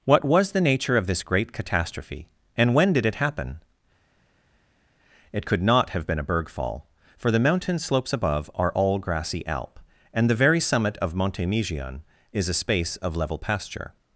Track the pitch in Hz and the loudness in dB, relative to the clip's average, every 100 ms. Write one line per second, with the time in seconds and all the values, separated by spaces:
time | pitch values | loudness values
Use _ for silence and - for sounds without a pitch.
0 | - 143 139 170 196 196 165 131 - 123 | 6 4 6 4 4 2 2 2 2 2
1 | 95 90 - 95 113 - - 87 82 - | 2 -2 0 0 0 -6 -2 -2 -2 -8
2 | - - - _ _ - 120 127 196 151 | -12 -14 -14 _ _ 0 4 4 4 4
3 | 110 - 147 147 65 73 _ _ _ _ | 2 0 -4 -4 -8 -10 _ _ _ _
4 | _ _ _ _ _ _ _ _ _ _ | _ _ _ _ _ _ _ _ _ _
5 | _ _ _ 104 - 98 98 123 - 87 | _ _ _ -8 -2 0 4 4 2 -4
6 | 78 78 73 85 80 - 60 53 - _ | -2 -4 0 -2 -2 -6 -6 -6 -14 _
7 | _ _ 120 113 131 180 - 175 - 135 | _ _ 0 2 2 2 -2 -4 0 -2
8 | - 123 92 73 73 - 90 - 98 98 | 0 -2 0 0 -4 -2 -2 2 0 0
9 | 95 80 78 87 - 69 - - - _ | -2 -4 -4 -6 -4 -6 -8 -16 -20 _
10 | _ 113 117 117 139 165 - 127 107 - | _ 0 2 4 4 2 0 0 0 -2
11 | 90 90 95 - 87 107 107 76 65 67 | -4 0 -2 -2 -2 -2 -2 -6 -8 -12
12 | - _ _ 104 87 85 - 98 85 - | -16 _ _ -4 -2 -2 0 0 0 -4
13 | 90 80 76 78 - 104 - - - _ | -4 -2 -2 -4 -4 -6 -6 -12 -12 _
14 | _ | _